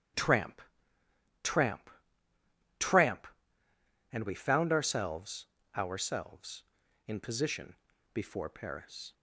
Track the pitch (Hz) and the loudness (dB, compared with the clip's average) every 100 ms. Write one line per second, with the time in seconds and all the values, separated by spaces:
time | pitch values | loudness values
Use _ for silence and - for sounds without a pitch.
0 | _ - - 123 82 - - _ _ _ | _ -2 4 4 2 -12 -20 _ _ _
1 | _ _ _ _ - 175 127 85 - - | _ _ _ _ 0 2 2 0 -14 -20
2 | _ _ _ _ _ _ _ _ - 190 | _ _ _ _ _ _ _ _ 6 8
3 | 143 95 - _ _ _ _ _ _ _ | 8 2 -12 _ _ _ _ _ _ _
4 | _ 120 101 92 - 139 170 160 135 123 | _ -4 -4 -4 2 2 4 2 2 -2
5 | 92 80 - - - _ _ - 95 95 | -2 -4 -8 -14 -14 _ _ -4 -4 -2
6 | - 120 - - - - _ _ _ _ | -4 -6 -8 -16 -16 -16 _ _ _ _
7 | - 107 - 117 151 - - - _ _ | -8 -8 -6 -4 -2 -4 -10 -20 _ _
8 | _ - - 98 78 - 95 73 - - | _ -6 -6 -6 -8 -8 -10 -10 -12 -16
9 | - _ | -16 _